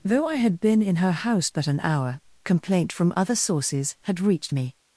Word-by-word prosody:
Though 250 +10 +2
I 320 - -3
had 230 - +1
been 215 +2 +4
in 195 -4 +1
her 185 +2 +2
house 195 -2 0
but 155 -3 -3
an 145 -1 0
hour, 135 -3 -2 0.2
complaint 180 -1 +1
from 175 0 +1
other 190 +6 +1
sources 145 - 0
had 200 -3 -3
reached 180 -6 0
me. 130 -2 -4
180 Hz, 205 wpm, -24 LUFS, 150-210 Hz, 0.2 s, been